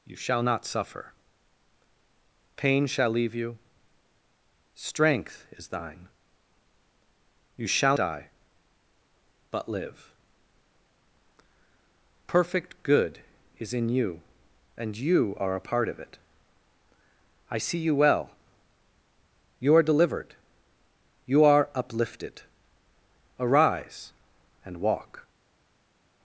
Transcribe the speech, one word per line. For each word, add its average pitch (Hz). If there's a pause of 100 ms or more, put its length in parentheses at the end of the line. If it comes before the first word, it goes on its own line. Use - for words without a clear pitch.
You 90
shall 120
not 120
suffer. - (1400)
Pain 139
shall 127
leave 113
you. 117 (1160)
Strength - (120)
is -
thine. 85 (1500)
You 117
shall 139
die, 87 (1200)
but -
live. 92 (2250)
Perfect -
Good 113 (400)
is 113
in 117
you 107 (580)
and 110
you 127
are 95
a 92
part 120
of -
it. - (1300)
I 117
see 170
you 160
well. 139 (1300)
You 143
are 165
delivered. 151 (920)
You 143
are 147
uplifted. - (960)
Arise 127 (520)
and 90
walk. - (1040)